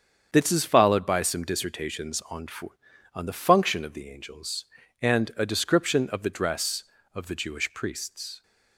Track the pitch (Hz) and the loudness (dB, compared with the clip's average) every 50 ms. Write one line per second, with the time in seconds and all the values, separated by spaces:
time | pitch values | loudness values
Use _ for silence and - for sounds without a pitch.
0 | _ _ _ _ _ _ - 151 143 - 175 160 - - - 127 107 104 101 101 | _ _ _ _ _ _ 4 4 4 4 0 0 0 6 8 8 8 8 6 4
1 | 92 - 92 90 85 - - 87 85 85 90 - - 87 - - 78 76 - - | 2 2 0 0 0 0 -4 -4 -4 -4 -4 -4 -4 -6 -8 -6 -8 -6 -6 -8
2 | 78 78 78 - - - 85 82 82 85 - - 87 - _ _ _ _ _ _ | -8 -8 -8 -8 -8 -8 -12 -12 -12 -12 -12 -12 -14 -14 _ _ _ _ _ _
3 | _ _ _ 90 87 92 98 - - - 180 196 185 - - 87 78 76 73 76 | _ _ _ -8 -8 -8 -8 -2 6 6 6 6 6 0 -4 -4 -6 -8 -10 -12
4 | 69 69 69 69 67 - 67 76 78 - - - - _ _ - - _ _ _ | -14 -14 -16 -16 -16 -16 -16 -14 -10 -8 -8 -8 -10 _ _ -20 -20 _ _ _
5 | - 120 120 117 113 - - - 107 104 110 - - - 165 170 - - - 139 | 2 2 4 2 2 -2 -2 -4 -2 -2 -2 -4 0 2 2 2 2 2 2 2
6 | 127 - - 101 101 101 - - 92 85 80 - - - - - - _ _ _ | 2 0 -4 -4 -4 -6 -2 0 -2 -2 -2 -2 -4 -6 -6 -8 -10 _ _ _
7 | _ _ _ 101 87 90 87 80 - 78 73 73 - - _ - - 92 69 - | _ _ _ -10 -8 -8 -8 -8 -6 -10 -6 -6 -8 -8 _ -6 -8 -6 -6 -8
8 | - - _ - - - - - _ _ _ _ _ _ _ | -12 -12 _ -14 -14 -14 -14 -16 _ _ _ _ _ _ _